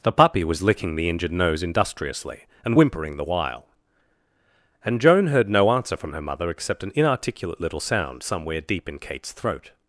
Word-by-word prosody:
The - - +3
puppy 95 - +6
was 80 +2 -3
licking 100 -5 +1
the 80 +2 0
injured 85 0 -3
nose 85 -2 +1
industriously 85 -2 -3 0.2
and 115 +6 +4
whimpering 80 - +4
the - - -5
while. 85 -4 -3 1.2
And 120 +2 -1
Joan 175 +5 +7
heard 125 -8 +3
no 100 +1 +5
answer 125 +1 0
from 75 -3 -10
her 80 - -7
mother 75 +4 -5
except 85 - -5
an 95 - -7
inarticulate 145 -5 0
little - - -5
sound 65 -1 -2
somewhere 80 0 -4
deep - - -5
in - - -11
Kate's - - -9
throat. - - -6
90 Hz, 180 wpm, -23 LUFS, 80-115 Hz, 1.2 s, Joan